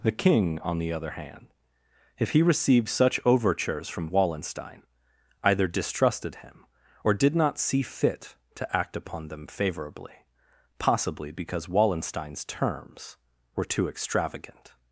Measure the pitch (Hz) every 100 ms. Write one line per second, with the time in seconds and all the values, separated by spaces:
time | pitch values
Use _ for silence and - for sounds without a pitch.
0 | 113 - 180 135 90 80 87 82 82 82
1 | 78 85 73 - - _ _ _ _ _
2 | _ _ 113 151 170 151 - 123 113 -
3 | 127 - 123 123 110 87 - 76 - -
4 | 80 92 92 78 82 - - - _ _
5 | _ _ _ _ 101 98 92 90 - -
6 | 127 - 85 - - - _ _ _ _
7 | 107 101 139 165 151 - - 139 131 -
8 | 127 - - _ _ - - 92 90 85
9 | - 82 78 76 78 - 98 85 76 -
10 | - - _ _ _ _ _ _ - 117
11 | - 76 73 82 85 87 80 92 110 87
12 | - 82 76 73 - - 123 78 - -
13 | - - _ _ _ - 92 - 82 -
14 | - 101 80 76 - _ - _ _